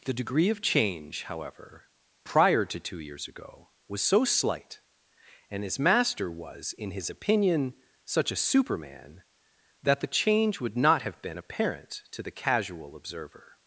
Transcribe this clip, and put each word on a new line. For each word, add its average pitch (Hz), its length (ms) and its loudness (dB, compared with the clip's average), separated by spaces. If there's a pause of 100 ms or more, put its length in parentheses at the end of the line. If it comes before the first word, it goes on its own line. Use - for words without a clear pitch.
The 131 80 -2
degree 127 360 2
of 208 120 -2
change, 90 600 0
however, - 640 -10 (340)
prior 151 420 4
to 87 140 -6
two 85 200 -8
years 73 280 -10
ago, - 440 -18 (160)
was 101 140 -4
so 247 240 6
slight - 560 -2 (720)
and 101 120 -4
his 95 140 -4
master 165 540 2
was 78 460 -10
in 101 140 -6
his 90 180 -6
opinion 165 680 2 (300)
such - 260 0
a 98 60 -4
"superman", 78 880 0 (580)
that 139 180 2
the 139 80 -2
change 214 540 2
would 113 160 -2
not 147 240 6
have - 220 -6
been 85 160 -6
apparent - 760 -6
to - 100 -10
the 92 80 -8
casual 90 680 -2
observer. 80 600 -12 (100)